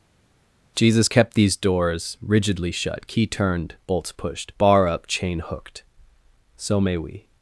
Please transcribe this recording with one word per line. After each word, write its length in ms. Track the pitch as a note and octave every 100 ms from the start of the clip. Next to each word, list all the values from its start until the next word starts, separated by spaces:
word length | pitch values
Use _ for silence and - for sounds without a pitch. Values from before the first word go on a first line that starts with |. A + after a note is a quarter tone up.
| _ _ _ _ _ _ _
Jesus 320 | - A2+ A2+
kept 300 | G#2+ B2+ A2
these 200 | - G2+
doors 600 | - G2+ F2+ F2 E2+ - -
rigidly 460 | F#2+ A2 G#2 E2+ F2
shut, 360 | - F2+ - -
key 200 | - G#2+
turned, 480 | - G2 F2 D#2 -
bolts 260 | - F2+ -
pushed, 460 | - E2 C#2+ - -
bar 300 | G2+ G2 F2+
up, 180 | E2
chain 380 | - - F#2 E2+
hooked. 380 | - - - - _ _ - _ _ _ _ _
So 240 | - G#2
may 160 | G2 F2
we. 280 | D#2 G2 _ _